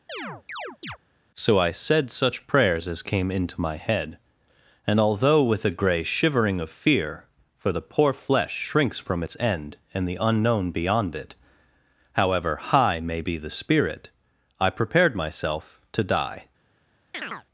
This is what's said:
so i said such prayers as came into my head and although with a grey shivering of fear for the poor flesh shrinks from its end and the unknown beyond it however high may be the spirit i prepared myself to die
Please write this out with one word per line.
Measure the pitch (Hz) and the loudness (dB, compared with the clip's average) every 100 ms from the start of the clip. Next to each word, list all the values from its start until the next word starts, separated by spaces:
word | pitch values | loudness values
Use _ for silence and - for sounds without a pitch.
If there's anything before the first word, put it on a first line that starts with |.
| - - 185 - - - 480 - - - _ _ _ - | -12 -10 -10 -12 -14 -12 -12 -12 -14 -16 _ _ _ -4
so | - 101 | 2 2
i | 87 | 2
said | - - 156 135 | -2 0 0 0
such | - 127 - - | -2 -2 -2 0
prayers | 143 107 82 87 | 4 4 2 -2
as | 82 | -6
came | - 101 92 | -2 0 0
into | 95 90 - | -2 -4 -2
my | 82 76 | -4 -4
head | - 104 78 82 _ _ _ _ _ _ - | -2 -2 -4 -12 _ _ _ _ _ _ 0
and | 107 | 4
although | 107 104 135 156 | 4 4 4 4
with | 123 107 | 4 2
a | 104 | 0
grey | 85 95 85 | 2 2 2
shivering | 80 - 165 135 107 92 | 0 0 2 2 2 0
of | 80 | -4
fear | - 156 123 76 78 - _ _ _ | -2 2 2 0 -8 -16 _ _ _
for | 101 | -2
the | 82 | -2
poor | - - 147 | -2 0 0
flesh | 131 - 131 80 | 0 -2 0 0
shrinks | - - 151 127 - | -6 -2 0 0 -2
from | - 87 | -6 -4
its | 82 - | -4 -4
end | 117 87 73 - _ | -2 -2 -6 -14 _
and | 98 90 | -4 -4
the | 87 | 0
unknown | 110 110 113 110 90 | 0 2 2 0 -2
beyond | 82 87 110 95 | -2 0 0 0
it | 76 - - _ _ _ _ _ _ _ | -6 -12 -20 _ _ _ _ _ _ _
however | - 95 92 82 | 0 2 2 0
high | 73 - 143 113 85 | -4 2 4 4 0
may | 82 82 | -2 -4
be | 82 82 | -4 -6
the | 76 | -6
spirit | - - 156 92 - - _ _ _ _ _ | -10 0 2 2 -4 -14 _ _ _ _ _
i | 95 | -2
prepared | - 110 170 175 101 | 0 0 4 2 0
myself | 78 - 80 76 - _ _ | -6 -4 -4 -4 -8 _ _
to | - | -4
die | 98 87 69 98 - _ _ _ _ _ _ - 262 185 _ | 0 0 0 -8 -18 _ _ _ _ _ _ -12 -10 -12 _